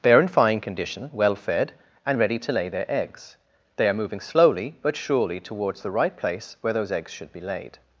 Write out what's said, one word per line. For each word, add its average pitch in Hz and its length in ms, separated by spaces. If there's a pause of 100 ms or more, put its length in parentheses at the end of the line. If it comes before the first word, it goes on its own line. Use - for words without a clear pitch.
They 120 100
are 123 60
in 180 80
fine 113 320
condition, 98 540
well 104 220
fed, 95 380 (320)
and 139 120
ready 113 220
to - 120
lay 92 180
their 92 200
eggs. - 460 (400)
They 113 120
are 101 60
moving 104 260
slowly 143 600
but 151 140
surely 104 440
towards 101 420
the 101 100
right 139 240
place 95 460
where 113 120
those 107 180
eggs 85 200
should - 200
be 85 100
laid. 92 360 (240)